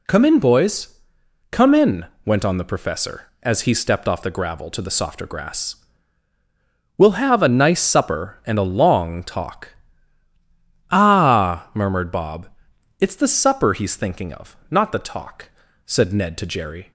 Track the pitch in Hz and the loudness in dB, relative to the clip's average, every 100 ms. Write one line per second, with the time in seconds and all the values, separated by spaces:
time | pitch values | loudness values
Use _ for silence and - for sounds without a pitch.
0 | - 196 285 311 131 123 196 - - _ | 2 2 4 4 4 4 2 -2 -10 _
1 | _ _ _ _ _ - 269 294 269 92 | _ _ _ _ _ 2 4 6 4 0
2 | 80 _ - 107 101 92 85 95 - 80 | -10 _ -2 0 0 -2 -4 -6 -6 -6
3 | - - - _ 120 113 - 113 - 104 | -6 -8 -20 _ -2 0 0 0 0 -2
4 | - 90 98 87 85 82 82 - 92 - | -2 -4 -6 -6 -8 -8 -10 -10 -4 -2
5 | 85 - - 78 73 - - - _ _ | -4 -8 -12 -10 -8 -8 -8 -12 _ _
6 | _ _ _ _ _ _ _ _ _ - | _ _ _ _ _ _ _ _ _ 4
7 | 202 190 269 240 156 123 147 175 - 151 | 4 4 0 2 4 4 4 2 2 0
8 | - 78 95 - - 107 95 95 170 117 | 0 -6 -8 -12 -4 -2 -2 2 4 4
9 | 82 85 - 98 85 - - _ _ _ | 0 -8 -8 -8 -8 -14 -20 _ _ _
10 | _ _ _ _ _ _ _ _ _ 180 | _ _ _ _ _ _ _ _ _ 2
11 | 208 202 147 113 92 85 - 107 98 92 | 4 4 4 4 2 -4 -8 -4 -2 -2
12 | 87 90 78 80 - - _ _ _ _ | -4 -6 -8 -12 -16 -20 _ _ _ _
13 | 190 - 277 - 262 262 117 92 98 - | -4 0 0 2 0 2 0 0 -4 -4
14 | 98 87 90 - - - _ 175 - - | -6 -8 -12 -12 -20 -20 _ -2 -2 -4
15 | - - - - - _ _ _ - - | -8 -12 -14 -20 -20 _ _ _ -4 0
16 | 90 101 87 82 87 90 78 82 - | 0 0 -4 -6 -8 -8 -10 -14 -18